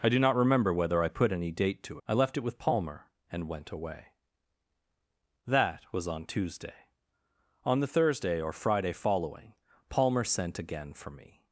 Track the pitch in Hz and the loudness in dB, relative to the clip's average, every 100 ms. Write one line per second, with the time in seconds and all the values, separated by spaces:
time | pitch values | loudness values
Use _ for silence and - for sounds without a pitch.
0 | 117 123 135 123 123 131 101 87 85 85 | 4 4 4 6 6 6 4 2 2 4
1 | 82 - 117 90 85 85 98 98 - - | 2 2 0 2 -2 0 0 0 -10 -12
2 | - 117 135 143 117 - - 113 80 73 | -2 0 2 0 -6 -4 -2 -2 -4 -10
3 | _ _ _ 87 80 80 - 80 80 64 | _ _ _ -8 -6 -8 -8 -10 -10 -12
4 | - _ _ _ _ _ _ _ _ _ | -18 _ _ _ _ _ _ _ _ _
5 | _ _ _ _ - 135 98 80 - 92 | _ _ _ _ 0 2 2 -2 -6 -4
6 | 85 80 78 107 90 - - - _ _ | -4 -6 -4 -4 -4 -6 -14 -14 _ _
7 | _ _ _ _ _ _ 135 131 139 165 | _ _ _ _ _ _ 0 0 2 2
8 | 160 139 95 82 80 - 113 104 92 85 | 2 2 -2 0 -2 -2 0 0 0 -2
9 | 107 95 80 - - _ _ _ _ - | 0 0 -2 -10 -20 _ _ _ _ 0
10 | 131 123 117 - 90 - 82 78 73 - | 2 2 -2 -2 -4 -6 -8 -8 -10 -12
11 | - 69 - _ _ | -14 -14 -20 _ _